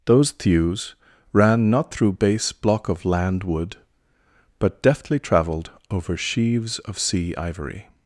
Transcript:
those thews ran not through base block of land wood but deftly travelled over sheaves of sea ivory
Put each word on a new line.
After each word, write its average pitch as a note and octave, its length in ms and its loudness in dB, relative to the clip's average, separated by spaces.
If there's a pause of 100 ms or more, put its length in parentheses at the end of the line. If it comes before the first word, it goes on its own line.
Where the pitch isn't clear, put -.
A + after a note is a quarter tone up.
those C#3 260 4
thews F2 640 0 (380)
ran A2 360 4
not B2 240 0
through G#2 200 2
base G#2 400 0
block - 360 -2
of F2+ 180 -4
land F#2 380 0
wood E2+ 320 -4 (840)
but - 240 -2
deftly C#3+ 380 2
travelled E2 500 -2 (200)
over F2+ 260 -4
sheaves A#2 640 -4
of - 220 -12
sea F2 380 -4
ivory E2 500 -10 (200)